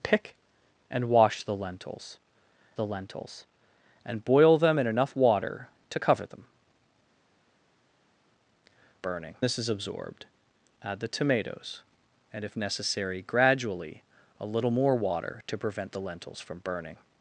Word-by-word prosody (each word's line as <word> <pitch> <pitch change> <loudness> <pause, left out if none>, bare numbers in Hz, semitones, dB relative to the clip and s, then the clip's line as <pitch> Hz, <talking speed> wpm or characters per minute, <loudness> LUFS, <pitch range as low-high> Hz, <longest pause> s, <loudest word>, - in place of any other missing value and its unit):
Pick - - +1 0.5
and 125 -1 -2
wash 115 -2 +6
the 105 - -4
lentils 95 -2 -10 0.6
the 110 - -3
lentils, 95 -2 -10 0.6
and 110 -3 -7
boil 155 +5 +8
them 160 -2 +5
in 130 - +2
enough 130 +5 0
water 125 -4 +2 0.2
to - - -4
cover - - +2
them; - - -21 2.5
burning 85 -3 -7
this 125 0 +1
is 120 -1 -3
absorbed 100 -3 -6 0.6
add 100 0 -7
the 115 - -5
tomatoes, 130 -6 -2 0.5
and 105 0 -8
if 105 - -10
necessary 100 -2 -2
gradually 120 -9 +2 0.4
a - - -9
little 115 +3 -1
more 130 +2 +3
water 85 -8 -3
to - - -5
prevent - - -6
the 95 - -6
lentils 85 -3 -10
from 80 - -12
burning. 85 -3 -7
110 Hz, 130 wpm, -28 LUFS, 95-125 Hz, 2.5 s, boil